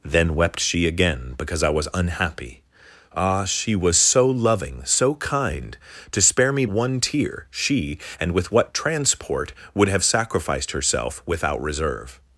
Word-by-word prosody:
Then 85 -1 +1
wept 85 +2 0
she 85 0 +1
again 80 -8 -1
because - - -5
I 75 - +4
was 75 0 -1
unhappy. 85 -9 -4 0.5
Ah, 95 +2 -1
she 105 +3 -1
was 90 -3 +3
so 125 +6 +7
loving, 115 - 0
so 130 - +3
kind! 140 - -4 0.3
To 105 - -1
spare 125 +8 +6
me 135 -2 +1
one 120 +5 -2
tear, 120 - -2
she, 75 0 -2 0.2
and 85 +2 -2
with 95 -1 -2
what - - +2
transport, 150 -5 -1 0.2
would 100 0 +3
have 95 -1 0
sacrificed 115 +1 0
herself - - -2
without - - -3
reserve. 75 -4 -5
95 Hz, 150 wpm, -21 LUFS, 75-115 Hz, 0.5 s, so